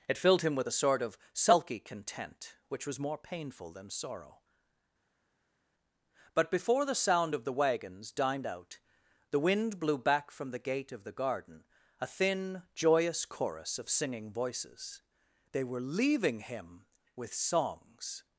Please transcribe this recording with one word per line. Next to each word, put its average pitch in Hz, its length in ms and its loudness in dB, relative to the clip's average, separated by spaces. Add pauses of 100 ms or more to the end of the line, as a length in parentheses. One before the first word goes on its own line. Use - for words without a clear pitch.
It 131 100 0
filled 180 240 6
him 156 140 0
with 123 140 -2
a 117 60 -2
sort 135 300 2
of 110 160 -6 (140)
sulky 170 460 6
content - 760 -12 (120)
which - 180 -6
was 135 140 -6
more 147 180 -4
painful 143 540 -10
than 95 180 -14
sorrow. 101 500 -10 (2000)
But 160 180 2
before 233 320 2
the 269 100 0
sound 170 420 4
of 127 100 -4
the 135 80 -2
wagons 110 580 0
dined 135 360 0
out 90 340 -10 (500)
the 147 100 2
wind 202 400 2
blew 151 180 0
back 143 320 2
from 135 220 -8
the 123 80 -6
gate 135 320 -4
of 104 120 -14
the 104 80 -10
Garden 117 520 -6 (360)
a 127 60 -2
thin, 190 560 -2 (120)
joyous 165 500 4
chorus 80 540 -6
of 120 100 -10
singing 113 440 -2
voices. - 680 -6 (500)
They 135 120 0
were 123 160 -4
leaving 175 600 2
him 90 460 -12 (300)
with 120 180 -8
songs! - 880 -2 (140)